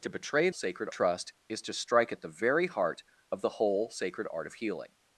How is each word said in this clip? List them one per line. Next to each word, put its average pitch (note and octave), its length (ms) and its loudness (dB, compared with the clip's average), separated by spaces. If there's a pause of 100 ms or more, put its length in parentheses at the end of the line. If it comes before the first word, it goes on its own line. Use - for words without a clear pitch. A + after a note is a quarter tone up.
To - 80 -4
betray C#3+ 420 2
sacred G2+ 400 -4
trust F2+ 420 2 (140)
is A2 140 -6
to G#2+ 120 -8
strike - 380 4
at G#2+ 100 -6
the F2+ 80 -10
very B2 380 2
heart F2+ 380 0 (260)
of F#2+ 100 -4
the A2 100 0
whole G#2+ 380 2
sacred G2 420 -4
art D#2 160 -6
of - 80 -14
healing. G2 360 -6 (260)